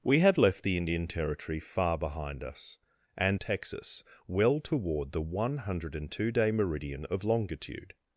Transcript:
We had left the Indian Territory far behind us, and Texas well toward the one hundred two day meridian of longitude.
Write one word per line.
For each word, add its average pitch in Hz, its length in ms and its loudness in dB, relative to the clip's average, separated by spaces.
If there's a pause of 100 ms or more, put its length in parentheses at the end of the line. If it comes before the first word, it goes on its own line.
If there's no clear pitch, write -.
We 143 160 6
had 185 200 6
left 101 240 4
the 95 140 2
Indian 85 280 2
Territory 80 540 -2
far 85 360 0
behind 73 480 -4
us, - 360 -12 (360)
and 98 240 2
Texas - 680 -6 (240)
well 113 340 4
toward 78 520 -2
the 85 80 0
one 101 380 -2
hundred 82 360 -4 (160)
two 110 200 -2
day 113 200 2
meridian 76 560 -2
of 98 180 -2
longitude. 104 720 -2 (220)